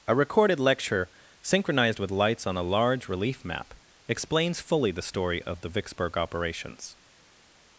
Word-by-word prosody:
A - - +4
recorded 185 +5 +4
lecture 130 -8 +2 0.3
synchronized 140 - +3
with 100 - -3
lights 105 +3 +1
on 95 -1 -2
a 90 - -2
large 115 +7 +2
relief 115 +8 -3
map - - -7 0.3
explains 165 +2 +1
fully 160 -5 +1
the - - -7
story 90 -3 -2
of 85 0 -8
the - - -8
Vicksburg 80 - -4
operations. 85 0 -5
115 Hz, 145 wpm, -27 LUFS, 90-145 Hz, 0.3 s, A